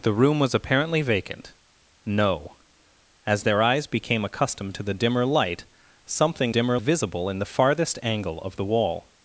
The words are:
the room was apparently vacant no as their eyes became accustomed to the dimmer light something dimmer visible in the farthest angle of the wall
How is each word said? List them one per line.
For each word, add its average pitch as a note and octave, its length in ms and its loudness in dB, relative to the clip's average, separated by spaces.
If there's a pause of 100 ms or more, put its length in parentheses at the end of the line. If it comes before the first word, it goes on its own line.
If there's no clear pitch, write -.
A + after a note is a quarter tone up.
the A2 120 2
room C#3 260 4
was C3+ 160 0
apparently D3+ 480 0
vacant - 500 -4 (540)
no G2+ 500 0 (720)
as G#2+ 160 0
their G#2+ 180 2
eyes B2+ 240 2
became A2+ 400 -2
accustomed G2 500 -4
to - 80 -8
the G2+ 120 -2
dimmer B2 320 0
light A#2+ 380 0 (420)
something C#3 460 0
dimmer A#2+ 320 2
visible G2+ 500 -2
in G2 100 -4
the G2+ 60 -2
farthest D3+ 580 0
angle G#2 380 -2
of F#2 160 -10
the G2+ 80 -2
wall G2 420 0 (180)